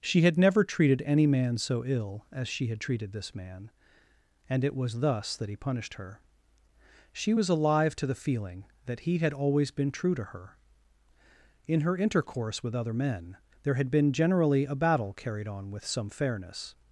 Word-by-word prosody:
She 175 -3 +4
had 175 -1 +6
never 195 +3 +7
treated 145 -8 +3
any 150 +1 +5
man 125 -4 +2
so 120 +1 -2
ill 110 -6 -4
as 130 -2 -6
she 130 +4 -3
had 110 -2 -6
treated 110 -6 -4
this 105 -3 -9
man; 95 +2 -13 0.8
and 130 0 0
it 140 - 0
was 125 -3 -4
thus 130 -8 0
that 110 -3 -7
he 105 - -8
punished 125 -2 -5
her! 100 +1 -15 0.9
She 220 0 0
was 220 -4 +3
alive 155 -2 +3
to 145 - -4
the 135 - -1
feeling 100 -9 -5 0.2
that 120 -2 -7
he 175 +1 0
had 160 -3 +1
always 140 -1 +1
been 140 0 -1
true 180 +6 0
to 115 - -6
her. 90 0 -16 1.1
In 160 -1 +2
her 175 +4 0
intercourse 160 - -1
with 120 0 -5
other 115 -1 -3
men 105 -9 -4 0.3
there 140 -1 +1
had 135 0 -1
been 145 -1 +4
generally 160 -4 +4
a 145 0 -5
battle 145 -10 +2
carried 105 -2 -7
on 100 -1 -10
with 105 +2 -11
some 110 -5 -4
fairness. 115 - -5
130 Hz, 190 wpm, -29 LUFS, 110-150 Hz, 1.1 s, never